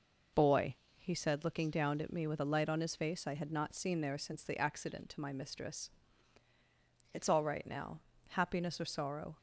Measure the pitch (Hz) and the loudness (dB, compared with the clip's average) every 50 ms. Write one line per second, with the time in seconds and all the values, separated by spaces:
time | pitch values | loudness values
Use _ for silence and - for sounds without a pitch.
0 | _ _ _ _ _ _ _ 156 151 143 139 - 92 - 127 _ _ _ _ - | _ _ _ _ _ _ _ 6 8 8 8 6 4 0 -4 _ _ _ _ -10
1 | - - 170 - - 160 147 147 - 170 - - 160 156 151 165 147 147 147 147 | -4 -4 -4 0 2 0 0 2 0 -2 -2 0 -2 0 2 2 2 2 2 0
2 | 156 - - 175 156 151 151 147 143 143 151 156 151 156 156 160 165 160 - - | -2 -4 -2 -2 -2 -2 0 0 0 2 4 2 4 2 2 0 0 -2 -2 -2
3 | 160 156 180 - - 151 135 143 143 147 160 151 151 - - - - 190 180 165 | -2 -2 -2 -2 -4 -4 -4 -4 -4 -2 0 -2 -2 -2 -4 -4 -2 0 0 2
4 | 151 139 139 147 - - 156 - - - - - 135 147 - - - 165 - - | 0 0 -2 -2 -4 -6 -8 -8 -6 -6 0 0 0 0 0 -2 -6 -6 -6 -6
5 | - - - - 147 139 139 135 143 - - - - - - - - - - - | -12 -10 -8 -6 -6 -4 -4 -6 -6 -8 -8 -8 -8 -8 -8 -8 -10 -12 -14 -20
6 | - _ _ _ _ _ _ - _ _ _ _ _ _ _ _ _ _ _ _ | -20 _ _ _ _ _ _ -20 _ _ _ _ _ _ _ _ _ _ _ _
7 | _ _ - 175 - 214 170 156 151 147 143 - - - - 139 - - 160 160 | _ _ -10 -2 4 6 6 6 4 2 -2 -4 -6 -6 -6 -6 -6 -8 -10 -12
8 | - - - - - - - 190 180 - - 175 175 175 - - 170 - - - | -16 -20 -20 -20 -20 -4 0 0 0 2 2 0 0 -2 -2 -4 -6 -4 -4 -4
9 | 147 139 143 151 165 - 160 - | -2 -2 -4 -6 -8 -10 -10 -12